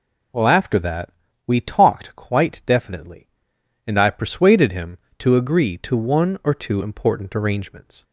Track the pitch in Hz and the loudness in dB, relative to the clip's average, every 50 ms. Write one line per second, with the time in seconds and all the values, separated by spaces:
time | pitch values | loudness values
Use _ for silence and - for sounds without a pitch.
0 | _ _ _ _ _ _ - 120 110 113 151 190 - - - 98 85 87 82 85 | _ _ _ _ _ _ -4 0 2 4 2 2 0 0 -2 -2 -2 -2 -6 -6
1 | - _ _ _ _ _ _ _ _ - 123 120 - - - - 196 143 - - | -8 _ _ _ _ _ _ _ _ -2 -2 -2 -2 -4 2 4 4 4 4 -2
2 | - - _ - - _ 120 131 165 170 - - _ - 123 123 - - 92 82 | -18 -20 _ -20 -10 _ 0 0 0 0 -4 -10 _ 0 0 0 0 -6 -14 -14
3 | 73 85 82 - _ _ _ _ _ _ _ _ _ _ _ _ _ - 104 101 | -12 -18 -20 -20 _ _ _ _ _ _ _ _ _ _ _ _ _ -2 2 2
4 | 101 104 - - 110 - - - 175 190 226 202 151 104 90 92 85 85 87 _ | 2 2 2 -2 -8 -8 -2 2 4 4 6 6 4 0 0 -8 -10 -12 -14 _
5 | _ _ _ _ - 127 127 123 123 127 160 180 147 101 87 85 - - 127 113 | _ _ _ _ 0 2 2 2 2 0 0 0 0 -2 -4 -8 -6 -4 -4 -2
6 | 110 120 143 156 170 185 190 - - 147 143 _ - - 104 98 98 107 107 - | 0 0 0 0 0 -2 -4 -4 -2 -4 -4 _ -4 -4 -4 -4 -4 -6 -10 -2
7 | - 117 104 - 101 101 - 107 104 104 101 101 98 - - - _ _ - - | -2 -2 -2 -2 -8 -8 -6 -4 -2 -2 -2 -4 -6 -10 -16 -20 _ _ -20 -20
8 | _ _ | _ _